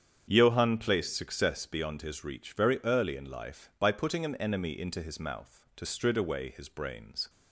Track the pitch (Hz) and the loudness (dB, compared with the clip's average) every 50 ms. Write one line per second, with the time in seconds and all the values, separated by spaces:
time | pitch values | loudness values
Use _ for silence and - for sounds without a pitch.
0 | _ _ _ _ _ - 98 113 120 120 117 120 120 117 113 113 - - 101 85 | _ _ _ _ _ 4 8 8 8 8 8 6 4 4 2 0 2 2 2 2
1 | - - - - - - - - - 85 76 - - - - 80 78 78 76 73 | 2 -2 -6 -8 -8 -8 -2 2 2 2 2 -2 -10 -6 -4 -4 -4 -4 -6 -6
2 | 80 78 71 - - 73 67 - - - - - 104 120 131 135 - 117 123 127 | -8 -8 -10 -8 -8 -8 -10 -10 -12 -12 0 2 2 2 2 2 0 2 2 2
3 | 110 85 69 67 67 65 65 60 57 65 - - - - _ _ 98 107 208 208 | 2 0 -4 -6 -8 -10 -10 -10 -10 -10 -12 -16 -20 -20 _ _ 2 2 4 2
4 | - 156 - 170 160 151 135 - 107 107 104 95 90 82 73 - 90 90 - 92 | -2 -2 -2 -2 -4 -4 -4 -2 -2 -2 0 0 -2 -4 -4 -4 -6 -6 -6 -6
5 | 78 80 - - 80 76 64 50 - - - - _ _ _ - 90 - - - | -8 -8 -8 -8 -6 -6 -6 -8 -12 -18 -20 -20 _ _ _ -12 -8 -8 -6 0
6 | - 120 113 113 98 80 73 67 65 65 - - 71 - _ - 73 67 62 55 | 0 2 2 2 0 0 -2 -4 -4 -8 -10 -14 -16 -14 _ -8 -8 -6 -8 -10
7 | 55 53 - - - - _ _ _ _ | -16 -12 -10 -10 -10 -10 _ _ _ _